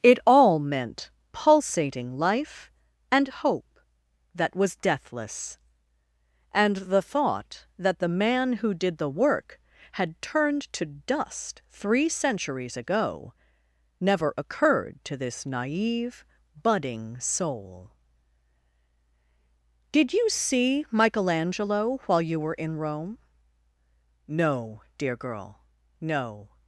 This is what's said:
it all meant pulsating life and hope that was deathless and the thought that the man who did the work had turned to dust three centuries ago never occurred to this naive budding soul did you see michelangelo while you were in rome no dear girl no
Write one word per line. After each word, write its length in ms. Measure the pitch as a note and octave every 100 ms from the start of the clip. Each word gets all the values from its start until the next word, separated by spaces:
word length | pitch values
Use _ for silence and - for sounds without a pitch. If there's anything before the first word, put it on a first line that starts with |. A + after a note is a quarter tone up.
it 140 | B3 B3
all 320 | - C#4 A#3+ D#3
meant 540 | C#3+ C#3 A#2+ - - _ _
pulsating 840 | - - D4+ - - C#3+ C3 B2 B2+
life 540 | E3+ A3+ D4+ - - _ _ _ _
and 160 | C4+ C4+
hope 520 | - D4+ E3+ _ _ _ _ _ _ _
that 220 | - E3+
was 200 | F3+ G3
deathless 840 | - F#3+ C#3+ - A#2+ G#2+ - - - _ _ _ _ _ _ _ _ _
and 260 | G3 G#3 F#3+
the 260 | F#3 G3
thought 640 | - C#4+ B3+ G2+ - - - -
that 220 | F#3 F#3
the 80 | F3
man 460 | F3 A3 B3+ B3+
who 200 | A#3 A3+
did 240 | F3 F#3 D#3+
the 140 | D3
work 500 | C#3+ C#4 A#2+ - - _ _ -
had 260 | - E3+ E3
turned 540 | - D#4 D4+ C#4+ -
to 140 | - D#3
dust 760 | C#3+ - C#4+ - - - - _
three 400 | - G3+ A#3+ D#4+
centuries 680 | - C#4+ G3+ - C3 B2
ago 600 | B2+ A#2+ G#3 D3+ D#2+ - _ _ _ _ _ _ _
never 360 | F#3 G3 D3+ -
occurred 640 | - - D4+ F#3 - -
to 140 | - C3+
this 280 | B2+ -
naive 800 | C#3 B2+ C3 E3 A3+ A#3 A#3+ - _ _ _ -
budding 560 | A3+ G3+ C#3 A2+ A2 B2
soul 720 | - - E3+ A#2+ F#2+ F2+ F2+ _ _ _ _ _ _ _ _ _ _ _ _ _ _ _ _ _ _ _ _
did 220 | D4 C4+
you 160 | G4+ A4+
see 560 | - - B3+ B3 C#4 D4+
michelangelo 1040 | A3 A3 G#3+ F#3 E3 E3+ F#3 G3+ G#3 A3 C4+ -
while 140 | E3+
you 180 | E3 D#3+
were 160 | D#3
in 220 | - D#3+ D#3
rome 420 | D#3 D3+ E3+ A#3 _ _ _ _ _ _ _ _ _ _ -
no 520 | D#3 E3 C3 A2+ G#2+ _ -
dear 200 | C#3 A#2+
girl 480 | C3 A2 F#2+ G#2 _ _ _ _
no 520 | D#3+ D3+ A#2+ G#2 G2+ _